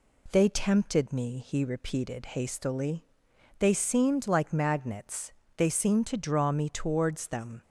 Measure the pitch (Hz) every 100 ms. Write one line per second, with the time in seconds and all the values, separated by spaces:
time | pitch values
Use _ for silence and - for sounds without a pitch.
0 | _ _ - 190 202 - 196 202 202 165
1 | 131 135 120 127 - 143 135 123 - 135
2 | 127 123 - 131 127 - 135 131 143 165
3 | _ _ _ _ _ - 202 196 - 247
4 | 262 277 214 170 151 156 151 151 131 104
5 | - - - - _ - 165 - 202 214
6 | 233 226 156 151 143 147 151 - 165 156
7 | 160 156 - 120 117 117 _